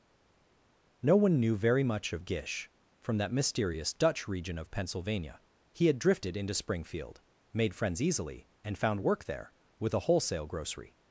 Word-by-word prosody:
No 150 +9 +7
one 200 -7 +6
knew 115 -1 +3
very 115 +6 +4
much 110 -5 -1
of - - -7
Gish. - - -5 0.3
From 110 -3 -1
that 100 - -1
mysterious 95 - +1
"Dutch" 160 -1 +2
region 90 -3 -5
of 80 +3 -10
Pennsylvania, 95 -2 -5 0.3
he 170 - +1
had 150 -6 +5
drifted 165 - +2
into 100 0 -3
Springfield, 85 -1 -4 0.3
made 110 -4 +1
friends 105 -2 -2
easily, 175 +2 -1 0.2
and 100 -3 -6
found 105 -3 +1
work - - +1
there, - - -8 0.3
with 110 0 -2
a - - +2
wholesale 160 - +2
grocery. - - -7
110 Hz, 160 wpm, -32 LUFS, 95-135 Hz, 0.3 s, No